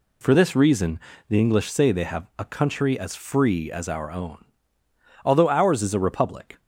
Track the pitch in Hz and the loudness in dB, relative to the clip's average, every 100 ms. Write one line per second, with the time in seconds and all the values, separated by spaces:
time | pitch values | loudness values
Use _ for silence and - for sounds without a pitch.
0 | _ _ - 131 175 131 147 117 85 80 | _ _ 2 4 4 4 4 4 -2 -4
1 | - - _ 104 117 107 - - 139 90 | -14 -20 _ 0 2 0 0 0 2 0
2 | 85 82 90 - 104 - 147 - 139 131 | -4 -8 -10 -14 -14 -4 -4 -2 -2 -2
3 | 92 - - 139 131 87 78 85 85 80 | -8 -14 -4 0 0 0 -6 -8 -8 -8
4 | 76 90 87 71 _ _ _ _ _ _ | -8 -8 -10 -14 _ _ _ _ _ _
5 | _ - - 139 165 143 190 131 101 101 | _ -6 2 4 4 2 2 0 0 0
6 | 92 - 90 - - - | -2 0 -2 -2 -18 -20